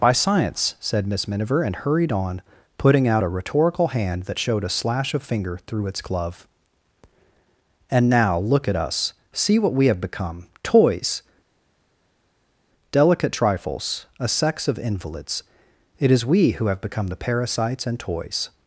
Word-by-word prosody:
"By 120 +1 +6
science," 190 +7 +2
said 105 -2 -1
Miss 100 0 -2
Miniver, 110 +9 0
and - - -2
hurried 155 +2 0
on, 95 -3 -3 0.4
putting 135 -2 +5
out 110 -2 +3
a 90 - +1
rhetorical 155 - +1
hand 90 - -3
that - - -7
showed 110 -4 0
a 90 - -4
slash 130 +7 -1
of 145 - -1
finger 100 -10 -5
through 105 -3 -4
its 95 - -5
glove. 85 -2 -6 1.4
"And 125 -1 +5
now, 115 -8 +4
look 140 +8 +1
at 100 - 0
us! - - -1 0.2
See 210 +2 +3
what 200 - +1
we 135 0 +5
have 105 -8 +2
become. 90 -2 -7 0.2
Toys! - - +4 1.7
Delicate 155 +5 +4
trifles! - - -2
A - - -3
sex 155 0 0
of 140 - 0
invalids. 95 -9 -6 0.5
It 135 - +3
is 130 -3 +5
we 170 - +4
who 110 - -2
have 95 -1 -2
become 105 -1 -5
the 90 0 -9
parasites 120 0 -2
and 120 -1 -4
toys." 85 -2 -4
115 Hz, 155 wpm, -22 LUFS, 95-135 Hz, 1.7 s, By